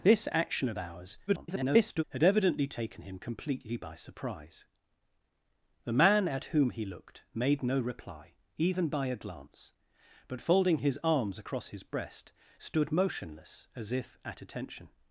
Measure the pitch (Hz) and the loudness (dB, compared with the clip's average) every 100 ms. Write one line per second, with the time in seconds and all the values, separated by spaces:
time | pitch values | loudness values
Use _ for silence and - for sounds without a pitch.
0 | - 226 - 160 - - 123 101 87 87 | 8 6 4 0 0 0 0 0 -6 -6
1 | 90 - - 196 139 180 135 151 - - | -6 -6 0 -2 0 -2 2 4 2 -2
2 | 156 131 165 202 185 151 139 - 113 - | -4 4 4 6 2 2 -2 -2 -6 -6
3 | 92 95 - 113 151 135 - 90 82 82 | -10 -8 -6 -6 -4 -6 -4 -6 -6 -10
4 | - - 127 90 76 - - _ _ _ | -14 -8 -6 -6 -12 -18 -20 _ _ _
5 | _ _ _ _ _ _ _ _ - 117 | _ _ _ _ _ _ _ _ -2 4
6 | 180 208 185 135 - 156 127 104 101 85 | 4 4 2 -2 0 2 2 0 -6 -8
7 | - - _ 113 131 143 123 135 120 117 | -14 -20 _ 0 2 2 2 0 0 -6
8 | - 78 - _ _ - 170 180 160 143 | -12 -14 -16 _ _ -2 0 2 0 0
9 | 131 123 104 82 71 - - _ _ _ | -2 -4 -6 -10 -14 -16 -20 _ _ _
10 | _ - _ 127 - 190 185 160 143 123 | _ -20 _ -6 4 4 6 4 2 2
11 | 165 151 107 95 - 131 - 98 - 135 | 2 2 2 -4 -6 -6 -6 -12 -6 -6
12 | 85 - - _ _ _ - 160 147 - | -4 -10 -18 _ _ _ -2 0 2 2
13 | 190 - 85 78 - - - 127 104 127 | 2 -2 -8 -10 -14 -18 -14 -10 -2 -2
14 | 117 - 117 - 101 127 120 - 85 _ | -4 -10 -10 -10 -10 -8 -8 -10 -16 _
15 | _ | _